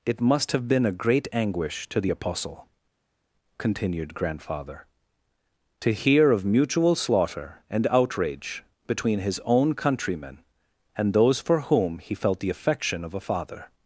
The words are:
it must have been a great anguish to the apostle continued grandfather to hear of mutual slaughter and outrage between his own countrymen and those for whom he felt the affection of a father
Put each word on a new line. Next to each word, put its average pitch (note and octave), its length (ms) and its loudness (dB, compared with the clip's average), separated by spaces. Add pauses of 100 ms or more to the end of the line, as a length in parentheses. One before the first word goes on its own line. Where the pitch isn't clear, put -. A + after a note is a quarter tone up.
it A#2 160 -2
must C3+ 320 2
have B2 160 -2
been B2+ 180 4
a G#2 60 2
great A2+ 400 0
anguish F#2 580 -4
to A2 120 -2
the F#2+ 100 -2
apostle - 600 -6 (880)
continued F2 580 -2
grandfather D2+ 720 -6 (960)
to A#2+ 100 4
hear C#3 400 4
of G2 140 0
mutual D3+ 500 2
slaughter E2 760 -2
and A2 220 0
outrage G2 720 -2 (240)
between A2 320 -2
his F#2+ 240 -4
own C3+ 320 2
countrymen D#2+ 640 -4 (560)
and G#2 180 2
those A#2+ 280 6
for E3 220 0
whom F2+ 360 0
he - 160 -8
felt F#2+ 260 -2
the F#2+ 120 -4
affection G2 520 -4
of E2+ 120 -10
a F#2+ 60 -6
father F2+ 500 -8 (160)